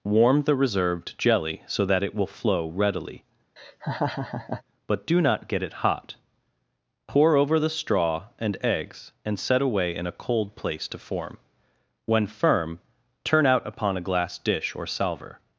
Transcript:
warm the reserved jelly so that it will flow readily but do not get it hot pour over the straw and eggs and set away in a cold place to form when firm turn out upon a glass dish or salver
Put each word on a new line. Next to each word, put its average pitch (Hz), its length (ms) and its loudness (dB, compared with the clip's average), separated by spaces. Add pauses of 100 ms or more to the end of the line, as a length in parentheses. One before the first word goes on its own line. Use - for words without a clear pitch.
warm 117 400 4
the 147 120 2
reserved 95 640 0
jelly 82 480 2
so - 180 0
that 92 160 4
it 95 140 -4
will 101 120 0
flow 90 400 0
readily 95 560 -2 (1600)
but 104 200 -2
do 175 160 2
not 123 260 0
get 92 140 -2
it - 180 -10
hot - 360 -2 (920)
pour 151 280 4
over 143 240 4
the 156 120 0
straw 87 560 0 (120)
and 104 220 -2
eggs 98 500 -4 (140)
and 107 140 -4
set 127 240 0
away 95 320 0
in 87 100 -6
a 87 140 -6
cold 110 360 -2
place 80 340 -6
to - 100 -10
form 87 400 -8 (680)
when 110 220 2
firm 85 520 0 (440)
turn 156 240 2
out 127 200 2
upon 101 300 -2
a 87 80 -6
glass 90 320 -2
dish - 380 -2
or 85 100 -6
salver - 560 -6 (180)